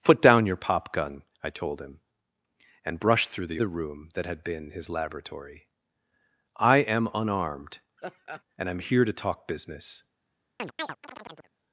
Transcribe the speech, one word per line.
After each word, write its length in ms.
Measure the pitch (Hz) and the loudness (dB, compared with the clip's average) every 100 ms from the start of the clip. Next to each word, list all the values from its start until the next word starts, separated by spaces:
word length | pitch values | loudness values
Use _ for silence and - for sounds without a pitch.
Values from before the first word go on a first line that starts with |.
"Put 180 | - 143 | 6 8
down 240 | 131 117 | 10 10
your 100 | 107 | 6
pop 380 | 90 - 87 - | 0 0 -2 0
gun," 300 | - 73 71 _ _ | -4 -4 -6 _ _
I 60 | 76 | -10
told 320 | - 82 71 | -6 -6 -6
him 180 | 71 76 _ _ _ _ _ _ _ _ | -10 -16 _ _ _ _ _ _ _ _
and 160 | 80 82 | -8 0
brushed 300 | 104 113 - | 4 4 2
through 180 | - 87 | -6 -8
the 140 | 82 | -4
the 100 | 110 | -2
room 420 | 85 78 73 80 | -2 -6 -10 -10
that 120 | - 85 | -8 -8
had 160 | 80 | -8
been 280 | 87 82 73 | -6 -8 -8
his 180 | 92 80 | -12 -8
laboratory. 800 | 82 78 73 - 76 71 76 _ _ _ _ _ _ _ _ _ - | -6 -6 -10 -12 -14 -16 -20 _ _ _ _ _ _ _ _ _ 2
"I 220 | 110 139 | 4 4
am 320 | 110 110 110 | 4 0 0
unarmed, 680 | 107 110 98 82 71 71 - _ _ 180 _ - 156 _ - | -2 -2 -2 -4 -6 -12 -18 _ _ -14 _ -18 -18 _ -8
and 100 | 92 | -6
I'm 120 | 90 | -6
here 240 | - 123 | 0 2
to 80 | 113 | 2
talk 360 | - 101 87 - | 0 -6 -6 -8
business. 560 | 80 - 73 - - _ _ _ _ _ _ 180 - 277 143 - 247 214 151 - _ _ | -8 -8 -10 -8 -10 _ _ _ _ _ _ -14 -10 -10 -12 -18 -18 -18 -20 -20 _ _